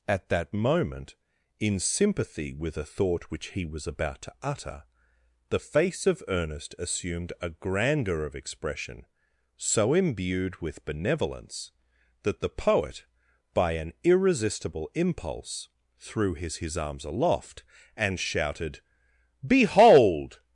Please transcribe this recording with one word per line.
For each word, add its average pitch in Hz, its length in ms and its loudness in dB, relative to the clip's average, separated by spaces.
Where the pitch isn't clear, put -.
At 101 220 -2
that 85 240 0
moment, 107 600 -2
in 104 200 0
sympathy - 720 -2
with 78 240 -6
a 78 80 -6
thought 90 400 -2
which - 220 -10
he 92 180 -6
was 78 200 -10
about 76 380 -6
to - 180 -16
utter, 73 420 -8
the 98 100 -2
face - 480 0
of 185 200 0
Ernest 80 520 -2
assumed 87 640 -6
a 87 80 -6
grandeur 95 760 -2
of 69 100 -10
expression, 67 720 -10
so 113 360 2
imbued 95 640 0
with - 280 -8
benevolence, 76 880 -4
that 101 160 -2
the - 100 -2
poet, - 560 0
by 87 200 2
an 80 200 -6
irresistible 151 920 0
impulse, 95 760 -6
threw 101 340 -2
his 80 240 -8
his 80 200 -6
arms 73 280 -6
aloft 98 580 -2
and 98 240 -2
shouted 78 600 -4
'Behold! 147 960 8